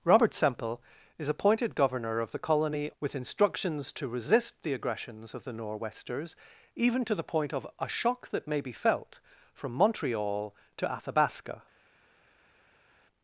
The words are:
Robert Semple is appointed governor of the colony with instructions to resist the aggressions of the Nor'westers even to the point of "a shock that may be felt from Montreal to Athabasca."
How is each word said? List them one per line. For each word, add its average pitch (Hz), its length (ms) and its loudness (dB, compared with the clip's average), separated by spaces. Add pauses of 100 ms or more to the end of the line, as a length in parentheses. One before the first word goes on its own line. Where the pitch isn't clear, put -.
Robert 214 300 6
Semple 123 480 0 (380)
is 143 100 -4
appointed 202 460 2
governor 120 460 2
of 113 100 -2
the - 80 -6
colony 151 600 0
with 147 160 -4
instructions 156 760 0
to - 140 -4
resist 127 560 2
the 151 100 -2
aggressions 113 640 -6
of 117 100 -10
the 123 80 -6
Nor'westers 113 840 -6 (400)
even 240 300 2
to 220 100 -2
the 165 80 -2
point 151 300 -2
of 139 140 -4 (120)
"a - 80 -2
shock - 440 -2
that 175 160 -4
may 151 160 0
be 123 100 -8
felt - 460 0 (340)
from - 180 -6
Montreal 110 840 0 (220)
to - 140 -2
Athabasca." - 680 -2 (1600)